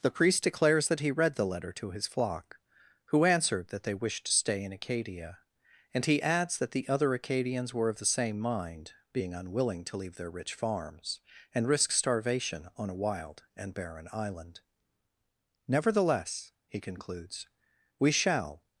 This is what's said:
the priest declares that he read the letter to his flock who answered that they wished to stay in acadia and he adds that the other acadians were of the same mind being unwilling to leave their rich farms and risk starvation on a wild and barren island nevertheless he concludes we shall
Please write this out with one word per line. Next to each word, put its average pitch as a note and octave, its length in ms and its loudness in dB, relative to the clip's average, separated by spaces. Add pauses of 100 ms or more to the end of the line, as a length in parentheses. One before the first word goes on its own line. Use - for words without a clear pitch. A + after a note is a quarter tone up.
the B2+ 100 4
priest - 320 4
declares D#3 440 4
that D#3 120 2
he D3 120 0
read D#3+ 240 2
the G#2+ 100 2
letter F2+ 280 -4
to G2+ 180 -8
his G2 160 -2
flock G2 500 -2 (480)
who D3+ 200 6
answered E3 420 4
that G2+ 160 -6
they G#2+ 100 0
wished G#2 320 -4
to - 60 -2
stay G2+ 320 2
in G2 100 -6
acadia F#2 640 -6 (540)
and B2 120 2
he D3+ 160 4
adds E3+ 360 0
that B2+ 140 -2
the C3 180 -2
other C#3 240 4
acadians B2+ 600 -2
were A2+ 160 2
of G#2+ 100 -4
the G#2+ 60 -8
same A2 340 2
mind F2 540 -4 (200)
being F#2 220 -2
unwilling F#2 500 -2
to G#2 120 -6
leave F#2 180 -8
their F2 160 -10
rich F2 240 -10
farms D#2+ 640 -4 (340)
and A#2 140 2
risk C#3+ 240 2
starvation A#2 840 0
on G#2+ 120 -4
a F#2 60 -6
wild F#2 480 -4 (120)
and G2 200 -10
barren E2 360 -8
island F2+ 500 -8 (1040)
nevertheless D#3 840 2 (160)
he G#2 140 -6
concludes F2 680 -10 (520)
we C#3+ 120 6
shall G#2+ 520 0 (180)